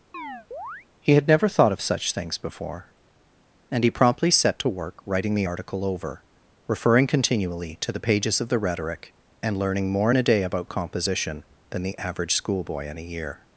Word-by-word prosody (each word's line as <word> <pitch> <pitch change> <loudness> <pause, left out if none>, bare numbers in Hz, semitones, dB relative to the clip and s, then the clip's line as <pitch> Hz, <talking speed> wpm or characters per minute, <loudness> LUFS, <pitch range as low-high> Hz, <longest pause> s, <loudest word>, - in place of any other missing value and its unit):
He 145 - +6
had 145 -1 +5
never 155 +7 +6
thought 110 - +5
of - - -8
such - - 0
things - - -5
before; - - -10 0.8
and 120 - -2
he 120 - +5
promptly 130 +9 +3
set - - +6
to 135 - 0
work 90 -7 -8
writing 100 +2 -1
the 100 -2 0
article 90 +2 -6
over, 95 -2 -5 0.4
referring 120 +3 +4
continually 90 - -1
to - - -2
the - - -8
pages 105 -2 +2
of 120 - -5
the 120 - +2
rhetoric 85 -4 -5 0.3
and 110 -3 -2
learning 95 0 -1
more 100 +4 +2
in 125 - +5
a 130 - +3
day 115 -5 +4
about 90 -1 -4
composition 90 -4 -3 0.3
than 90 - -5
the 95 +1 -5
average 90 -2 -2
schoolboy 85 -8 -3
in 75 +2 -10
a 85 +1 -11
year. 80 -5 -9
95 Hz, 180 wpm, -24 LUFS, 90-115 Hz, 0.8 s, He